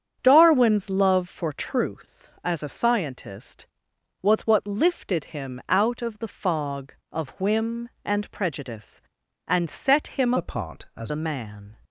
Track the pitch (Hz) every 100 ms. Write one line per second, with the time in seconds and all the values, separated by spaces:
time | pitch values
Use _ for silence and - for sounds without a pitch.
0 | _ _ 262 294 330 269 233 214 - 190
1 | 190 185 180 - 160 - - 262 147 98
2 | - _ - _ 180 170 147 - 233 233
3 | 151 127 117 101 - - - _ _ _
4 | _ _ 196 220 - 220 208 202 339 -
5 | - 170 - 151 135 123 - 190 226 240
6 | 233 214 226 - 190 160 143 139 139 _
7 | _ - 147 - 196 220 226 233 240 _
8 | - 208 208 - 180 - 127 107 - -
9 | _ _ _ _ - 175 175 - - 294
10 | - - 247 247 - 120 82 73 - -
11 | 113 151 160 139 107 104 101 107 _